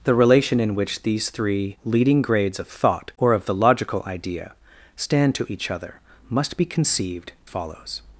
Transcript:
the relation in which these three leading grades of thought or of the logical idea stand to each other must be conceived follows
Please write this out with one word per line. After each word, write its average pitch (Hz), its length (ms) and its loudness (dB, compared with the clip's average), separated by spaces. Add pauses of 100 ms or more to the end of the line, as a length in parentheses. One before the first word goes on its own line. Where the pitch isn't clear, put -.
the 127 120 2
relation 123 440 6
in 110 140 0
which 98 300 -4
these 107 260 -2
three 101 560 -4
leading 123 360 4
grades 101 380 0
of 90 80 -10
thought - 500 -2
or 120 160 2
of 104 120 -2
the 104 80 -2
logical 110 540 2
idea 90 460 -8 (420)
stand 143 400 2
to 120 120 -4
each - 220 -8
other 90 320 -10 (280)
must 139 280 -2
be 180 80 2
conceived 95 680 -4 (100)
follows - 580 -10 (180)